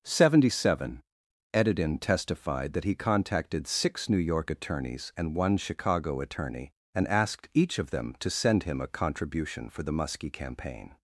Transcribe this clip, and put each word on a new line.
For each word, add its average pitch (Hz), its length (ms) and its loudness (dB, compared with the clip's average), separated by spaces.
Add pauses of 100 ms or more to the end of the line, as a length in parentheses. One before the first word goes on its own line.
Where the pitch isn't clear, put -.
Seventy 151 580 6
seven 67 400 0 (520)
Edidin 90 480 2
testified 76 720 -2
that 85 120 -2
he 98 100 0
contacted 95 720 0
six - 420 -2
New 104 80 4
York 80 320 0
attorneys 69 680 -6
and 80 180 -2
one 92 220 2
Chicago 80 640 -2
attorney 67 500 -8 (240)
and 92 140 2
asked 104 440 0
each 170 240 2
of 92 120 -4
them 60 300 -4
to 92 100 -4
send 107 340 2
him 69 160 -4
a 67 80 -4
contribution 78 800 -4
for - 160 -10
the 76 80 -2
Muskie 78 400 -4
campaign. 62 640 -10 (180)